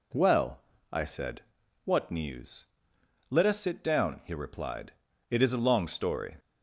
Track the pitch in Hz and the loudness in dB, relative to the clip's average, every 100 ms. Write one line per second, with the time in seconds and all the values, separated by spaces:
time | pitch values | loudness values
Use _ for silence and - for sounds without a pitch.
0 | _ 127 185 113 64 - _ _ _ 76 | _ 2 4 4 2 -6 _ _ _ -4
1 | 73 - 65 58 _ _ _ _ - 175 | -4 -4 -6 -8 _ _ _ _ 0 0
2 | - 82 76 64 - - - _ _ _ | 0 -4 -4 -8 -14 -16 -18 _ _ _
3 | _ _ _ 143 208 202 180 170 160 151 | _ _ _ 2 2 2 -2 -2 0 0
4 | 90 67 - 82 73 - 69 57 - _ | 0 -4 -8 -8 -8 -6 -6 -6 -10 _
5 | _ _ _ 120 127 120 120 117 85 - | _ _ _ 2 2 4 4 4 2 -2
6 | 92 71 50 73 _ _ | -2 -2 -6 -12 _ _